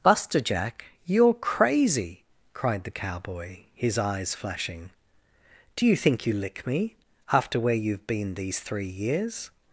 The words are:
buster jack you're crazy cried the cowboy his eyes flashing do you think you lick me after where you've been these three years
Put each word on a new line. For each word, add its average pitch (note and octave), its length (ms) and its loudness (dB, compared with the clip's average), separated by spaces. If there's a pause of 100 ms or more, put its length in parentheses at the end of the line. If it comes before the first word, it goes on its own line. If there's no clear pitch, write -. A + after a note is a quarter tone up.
buster F#3 380 4
jack G#2 440 -4 (200)
you're A3+ 280 6
crazy A3+ 880 2 (300)
cried G#2 320 -2
the - 60 -8
cowboy F2+ 800 -8
his A2+ 240 0
eyes G2+ 360 -2
flashing F2+ 580 -8 (840)
do - 100 0
you A#3 140 6
think C3 280 2
you A2+ 80 0
lick G2 320 -6
me F3 320 -4 (360)
after C3 260 0
where A#2 160 2
you've G#2+ 320 -2
been G2+ 280 -4
these F#2+ 240 -6
three G2+ 280 -6
years B2 640 -4 (220)